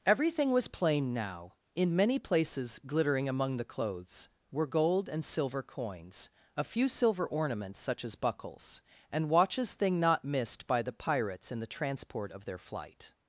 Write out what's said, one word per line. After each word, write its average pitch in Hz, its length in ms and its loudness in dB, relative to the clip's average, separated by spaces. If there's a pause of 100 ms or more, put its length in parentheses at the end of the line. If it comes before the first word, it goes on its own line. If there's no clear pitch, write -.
Everything 277 480 4
was 254 160 4
plain 147 460 2
now. 92 400 -4 (220)
In 175 200 2
many 214 220 4
places, 156 680 0
glittering 139 420 2
among 131 300 0
the 117 80 -4
clothes, 95 640 -6 (200)
were 151 160 -2
gold 165 440 2
and 156 160 -4
silver 135 360 -2
coins, 92 680 -8 (260)
a 147 80 -2
few 254 240 0
silver 214 400 2
ornaments 110 500 -2
such - 280 -4
as 110 100 -8
buckles, - 680 -6 (300)
and 156 160 -2
watches 185 460 2
thing 185 260 2
not 165 240 4
missed 135 420 -2
by 123 160 2
the 117 120 -4
pirates 117 580 -2
in 117 80 -4
the 113 60 -4
transport 123 680 -6
of 101 140 -12
their 92 120 -6
flight. - 540 -12 (160)